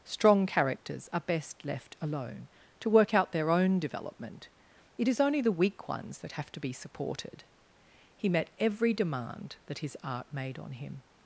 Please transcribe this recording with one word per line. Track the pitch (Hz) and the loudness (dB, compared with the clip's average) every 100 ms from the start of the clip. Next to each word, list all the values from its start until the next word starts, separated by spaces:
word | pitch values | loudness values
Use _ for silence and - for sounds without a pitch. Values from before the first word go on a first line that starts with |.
Strong | - - 214 202 190 | -12 4 6 6 4
characters | - 135 - - 131 - | 2 2 0 -8 -10 -4
are | 175 | -4
best | - 165 - - | -2 -4 -4 -10
left | 147 139 - - | -6 -6 -8 -8
alone | 151 147 123 143 123 _ - _ | -6 -4 -6 -10 -16 _ -20 _
to | 226 | 6
work | 220 208 | 6 8
out | 208 - | 4 2
their | 165 156 | 0 4
own | 170 185 190 | 4 4 2
development. | 156 - 90 - 113 - - _ _ - _ - | 0 -6 -10 -10 -14 -14 -20 _ _ -20 _ -2
It | 240 | 0
is | 247 | 4
only | 277 294 | 2 4
the | 233 | 2
weak | 170 202 - - | 4 2 0 -8
ones | 127 - 131 | -6 -6 -12
that | - | -8
have | - - | -8 -8
to | - | -6
be | 135 | -8
supported. | 127 - - 143 131 - - - _ _ _ _ - - | -8 -14 -8 -6 -6 -10 -16 -20 _ _ _ _ -20 -20
He | _ 202 | _ 0
met | 175 - - | 0 0 -2
every | 220 208 233 | -2 2 0
demand | 226 180 131 117 - - - | 2 0 -2 -6 -10 -12 -16
that | - 143 | -10 -8
his | 147 - | -6 -8
art | 139 123 - | -8 -8 -6
made | 143 131 127 | -8 -6 -8
on | - | -12
him. | 123 139 139 _ _ | -12 -12 -12 _ _